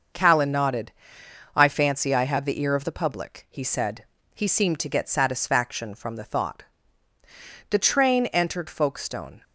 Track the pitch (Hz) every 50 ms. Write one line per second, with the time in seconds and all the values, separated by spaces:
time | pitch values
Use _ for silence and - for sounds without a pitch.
0 | _ _ _ - 196 175 165 156 143 143 143 143 143 135 127 117 110 - _ _
1 | - - - - - - - - - - _ - 143 143 - - 147 143 139 -
2 | - 139 135 123 127 139 147 139 139 143 - - 143 143 143 139 139 165 - -
3 | 180 151 123 98 - - - - - _ - 135 127 - - 139 117 104 107 -
4 | - _ _ _ _ _ _ - 208 202 - - 208 180 160 - - 147 - 139
5 | - - - 151 135 127 131 - - - 139 123 120 - - - 117 107 98 -
6 | - 117 113 110 104 - - 131 101 78 - - - _ _ _ _ _ _ _
7 | _ _ _ _ _ _ - - - - - - - _ - 196 - - - 277
8 | 269 262 254 247 247 - - 175 175 165 - 180 160 - - - 151 - - -
9 | - - - 107 80 67 76 - - _